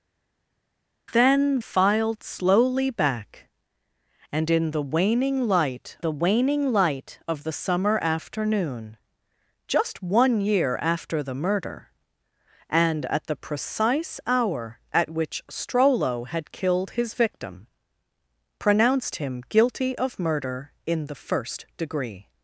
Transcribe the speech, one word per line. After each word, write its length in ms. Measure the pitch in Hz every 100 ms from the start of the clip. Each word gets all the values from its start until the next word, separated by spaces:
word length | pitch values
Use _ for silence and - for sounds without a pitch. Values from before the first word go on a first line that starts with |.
| _ _ _ _ _ _ _ _ _ _ -
Then 500 | 233 254 277 285 269
filed 680 | - - 196 214 220 220
slowly 640 | - - 185 202 254 254 269
back 560 | - 151 120 98 - _ _ _ _ _ _ _ _ _
and, 180 | 151 160
in 220 | 165 160
the 100 | 151
waning 680 | 143 156 196 233 269 269 233
light 500 | 185 143 127 - -
the 100 | 160
waning 600 | 147 175 220 262 294 277
light 460 | 220 175 135 - - -
of 160 | 151
the 80 | 151
summer 460 | - - 180 196 220
afternoon 1000 | 165 160 - - 214 214 160 123 110 110 _ _ _ _ _ _ _
just 340 | 277 466 -
one 380 | 180 208 254 220
year 360 | 202 202 139 123
after 400 | 160 170 - 156
the 120 | 135
murder, 560 | 127 175 202 92 73 - _ _ _ _ _ _ _ _
and 380 | 165 170 156 135
at 220 | 156 -
the 80 | 151
precise 840 | - 147 - - 220 277 330 - -
hour 540 | 254 226 139 113 - _
at 160 | 160 165
which 360 | 160 160 - -
Strollo 800 | - - 247 269 240 143 123 120
had 240 | 165 151
killed 420 | - 185 180 190
his 220 | - 233
victim, 540 | - 233 _ 98 90 107 _ _ _ _ _ _ _ _ _
pronounced 580 | 208 208 233 269 - -
him 280 | 139 123 -
guilty 480 | 214 247 - 262 -
of 220 | 262 -
murder 540 | 170 151 131 127 143 _ -
in 180 | 165 147
the 80 |
first 520 | - - 160 117 - - -
degree. 520 | 160 151 123 98 - _